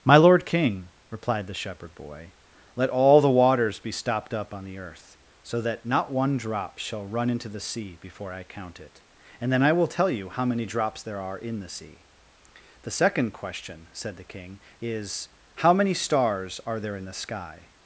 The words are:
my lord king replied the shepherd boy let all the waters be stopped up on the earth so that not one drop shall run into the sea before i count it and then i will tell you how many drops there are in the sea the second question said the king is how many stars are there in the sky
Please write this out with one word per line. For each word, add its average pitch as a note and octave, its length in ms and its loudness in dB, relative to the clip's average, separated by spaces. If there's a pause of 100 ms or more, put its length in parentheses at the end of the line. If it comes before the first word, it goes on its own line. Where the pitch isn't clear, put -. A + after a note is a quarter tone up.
my C#3+ 140 10
lord F3 300 8
king G#2 420 -2 (220)
replied G#2+ 340 -4
the G2 80 -12
shepherd F2 400 -12
boy D2 400 -16 (420)
let B2+ 140 0
all C3+ 320 8
the C#3 80 4
waters B2 480 4
be A2+ 140 -8
stopped A2 420 -4
up G#2+ 180 -6
on G2 120 -12
the F#2+ 160 -12
earth - 400 -18 (240)
so A#2 180 -4
that A2 240 -4
not B2+ 260 0
one C3+ 260 0
drop G#2+ 420 -6
shall G#2 260 -8
run A#2 240 -2
into A#2+ 180 -4
the G#2 120 -10
sea G2 380 -10
before F#2 360 -12
i F#2 80 -10
count F#2 380 -14
it - 240 -20 (360)
and B2 140 0
then B2+ 80 4
i D3 120 6
will F3 120 4
tell F3 240 0
you G2+ 200 -4
how B2+ 140 -4
many A#2+ 220 -2
drops A2 380 -4
there G#2 180 -8
are F#2+ 160 -8
in A#2 220 -8
the F2+ 100 -12
sea D2+ 360 -16 (760)
the - 80 -10
second D3 440 0
question E2+ 600 -12
said G2 240 -10
the A2 60 -18
king F#2+ 360 -16 (220)
is A2 480 -8 (280)
how E3 140 6
many G3 220 4
stars G#2+ 720 0
are A2+ 140 -4
there G#2 180 -6
in F#2+ 80 -8
the F#2+ 80 -12
sky E2+ 560 -10 (160)